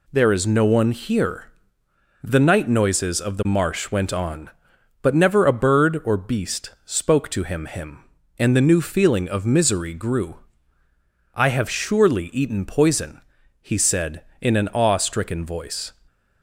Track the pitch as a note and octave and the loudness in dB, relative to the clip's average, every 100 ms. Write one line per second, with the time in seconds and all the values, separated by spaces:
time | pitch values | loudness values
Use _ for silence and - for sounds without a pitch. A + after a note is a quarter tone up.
0 | _ C3+ A#2 G2 G2+ A2 G#2+ A2+ A2+ A#2 | _ 2 2 2 2 2 4 4 2 -2
1 | - A3+ G#2+ - - _ _ _ _ _ | -4 -2 -2 -6 -18 _ _ _ _ _
2 | _ _ G#2+ C3+ C#3+ G3+ C#3 A#2 G2+ F#2 | _ _ 0 2 4 2 2 2 2 0
3 | F2+ E2+ G#2 G2 G2 G2 F2 - - G2+ | -2 -4 -6 -4 0 0 0 -4 -4 -4
4 | F#2+ F2+ F2 D2+ D2+ _ _ _ _ _ | -2 -4 -6 -8 -16 _ _ _ _ _
5 | C#3 C#3+ F#3 G#3 E3 A#2+ C3 C#3 D#3 D#3+ | 2 4 4 4 4 2 2 4 2 0
6 | A#2 G2+ F#2+ A#2 E2+ - - _ - - | -2 -4 -2 -6 -4 -10 -12 _ -8 -6
7 | - D3+ - - F2 E2+ D#2 F#2 D#2 C#2+ | 0 0 0 -6 -6 -8 -8 -12 -14 -18
8 | _ _ _ - A#2+ B2+ C#3 E3+ D3+ G3 | _ _ _ -2 2 4 6 4 2 2
9 | F#3+ G#2 F2+ G2+ G#2 D3 D#3+ F#2+ E2+ E2 | 2 2 -2 -4 0 2 2 -2 -4 -8
10 | A2 B2+ E2+ - - _ _ _ _ _ | -4 -4 -4 -10 -20 _ _ _ _ _
11 | _ _ _ - C3 C3 A2 - - G#3+ | _ _ _ -2 0 0 -4 -6 -2 2
12 | G3+ G#2+ F2 B2 C#3 G#2 F2+ - D#3+ - | 4 2 -4 -6 -4 -4 -4 2 2 2
13 | D2+ - _ _ _ _ - G#2 - F#2+ | -6 -14 _ _ _ _ -6 -2 0 -2
14 | D#2+ E2 - _ B2+ A2 G2+ A#2 A2+ F#2+ | -4 -10 -20 _ 0 0 0 0 2 2
15 | - - G2 E2+ E2 E2+ - - - _ | -2 -4 -6 -6 -6 -8 -8 -12 -12 _
16 | _ _ _ _ | _ _ _ _